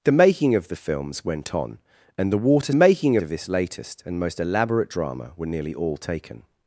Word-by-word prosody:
The 145 - +4
making 150 -5 +6
of 95 -5 -1
the - - -7
films 70 -2 -6
went 80 -4 -6
on, - - -4 0.4
and 95 +2 0
the - - +4
water 140 +5 +3
making 160 -5 +6
of 80 -5 -6
this 80 +2 -7
latest 90 -1 -4
and 90 0 -6
most 85 0 -4
elaborate 110 +7 0
drama 65 -8 -6
were 80 -1 -7
nearly 80 -1 -5
all 80 -2 -4
taken. - - -9
90 Hz, 200 wpm, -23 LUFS, 80-135 Hz, 0.4 s, making